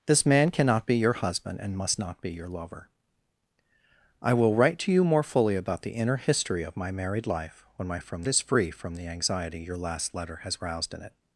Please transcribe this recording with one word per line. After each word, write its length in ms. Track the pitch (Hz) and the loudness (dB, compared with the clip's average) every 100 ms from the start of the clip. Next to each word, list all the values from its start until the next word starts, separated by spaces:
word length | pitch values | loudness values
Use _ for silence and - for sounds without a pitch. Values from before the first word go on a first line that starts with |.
| - | 2
This 180 | 151 | 4
man 260 | 147 139 156 | 6 6 4
cannot 340 | - 135 113 | 4 4 4
be 100 | - | 2
your 180 | 120 113 | 2 2
husband, 460 | 120 95 87 95 92 | 2 -2 -4 -8 -8
and 160 | 101 95 | -6 -4
must 220 | 95 - | -2 -2
not 220 | 92 90 | -4 -6
be 100 | 92 | -8
your 180 | 85 87 | -8 -8
lover. 400 | 90 82 78 - _ _ _ _ _ _ _ _ _ _ _ _ _ | -8 -10 -14 -18 _ _ _ _ _ _ _ _ _ _ _ _ _
I 120 | 120 | 0
will 220 | 120 113 | 4 4
write 220 | 107 135 170 | 6 4 4
to 120 | - | 2
you 120 | 185 | 4
more 200 | 180 156 | 6 4
fully 320 | 143 131 107 | 4 2 4
about 260 | 98 95 87 | 2 -2 -4
the 100 | 101 | -6
inner 260 | 117 113 131 | -2 0 0
history 460 | - 147 - 87 | 2 0 0 -4
of 140 | 82 92 | -4 -6
my 160 | 92 | -6
married 360 | 95 92 104 110 | -4 -4 -4 -2
life 380 | 82 80 - _ - | -4 -4 -14 _ -8
when 100 | 90 | -6
my 100 | 87 | -6
from 260 | - 85 85 | -8 -6 -2
is 120 | 135 | -2
free 300 | - 123 85 | 2 0 0
from 260 | - 87 85 | -4 -10 -8
the 120 | 85 | -8
anxiety 520 | 85 - 92 85 85 | -4 -2 -2 -4 -8
your 180 | 85 87 | -8 -6
last 360 | 87 82 - | -6 -6 -6
letter 240 | 90 85 80 | -6 -8 -10
has 240 | 95 - | -10 -8
roused 320 | 87 82 - | -6 -6 -8
in 80 | 85 | -10
it. 120 | 85 _ _ | -14 _ _